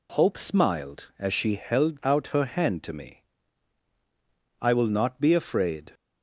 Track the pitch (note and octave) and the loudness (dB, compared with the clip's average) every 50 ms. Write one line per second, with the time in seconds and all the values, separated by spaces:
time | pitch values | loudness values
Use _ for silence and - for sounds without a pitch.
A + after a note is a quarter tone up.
0 | _ _ - - D#3+ G3 - - - - - G3 E3 G#2 F2 D#2 C#2 C#2 C#2+ - | _ _ 2 2 2 2 2 -2 -4 0 2 2 2 2 2 -2 -6 -10 -12 -16
1 | - - _ - G2 G2 - - - A2 G#2 G2+ - - A#2 C3 D3+ E3 D3+ C3 | -20 -20 _ -4 -4 -2 -2 0 -2 -2 -2 -4 -2 -2 0 2 2 0 -2 -4
2 | - C3+ C#3+ D3+ C#3 - - C#3+ C#3 B2+ - F3+ F3 C3+ F#2 E2 - - D#2 D2+ | 0 0 0 0 0 -2 -2 -2 -2 0 -2 -2 0 0 -2 -4 -6 -10 -10 -10
3 | C#2 - - _ _ _ _ _ _ _ _ _ _ _ _ _ _ _ _ _ | -12 -14 -20 _ _ _ _ _ _ _ _ _ _ _ _ _ _ _ _ _
4 | _ _ _ _ _ _ _ _ _ _ _ _ A#2+ A#2+ B2 B2 A#2+ A2 G#2 G#2 | _ _ _ _ _ _ _ _ _ _ _ _ 0 2 2 4 2 2 2 2
5 | A2+ B2+ - _ C3+ D#3 E3+ E3+ - - - G#2+ F#2 F2 D#2+ D#2 D2+ - - _ | 0 0 -2 _ 2 2 2 2 0 -2 -2 0 0 0 -2 -6 -12 -18 -20 _
6 | _ _ _ _ | _ _ _ _